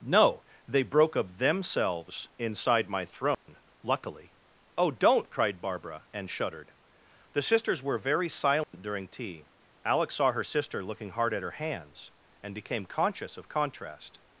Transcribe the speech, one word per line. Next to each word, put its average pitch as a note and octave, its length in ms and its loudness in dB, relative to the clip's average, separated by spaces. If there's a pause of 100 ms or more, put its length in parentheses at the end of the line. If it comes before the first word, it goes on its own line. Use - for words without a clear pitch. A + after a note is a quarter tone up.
"No. C#3+ 420 4 (240)
They C3+ 140 2
broke D3+ 340 4
of F#2+ 220 0
themselves A#2 920 -2 (100)
inside A2+ 500 2
my F#2+ 160 -2
throne, B2+ 520 -4 (260)
luckily." F2 500 -4 (440)
"Oh F3 120 4
don't!" F#3+ 400 4
cried G#2 320 0
Barbara, F2 500 -6
and G2 180 -6
shuddered. D#2+ 440 -4 (600)
The C#3+ 100 0
sisters G3+ 400 2
were C3 160 0
very D3+ 280 0
silent D3 540 0
during G2+ 260 -4
tea. F2 380 -10 (400)
Alex C#3+ 300 2
saw C3+ 160 4
her A#2 120 -2
sister A#2+ 400 -2
looking G2+ 280 -8
hard A2+ 220 0
at G2 100 -2
her F2 80 -6
hands, G2+ 600 -8 (300)
and G2+ 140 -10
became G#2+ 320 -6
conscious F3 500 -4
of F2+ 100 -16
contrast. - 720 -6 (220)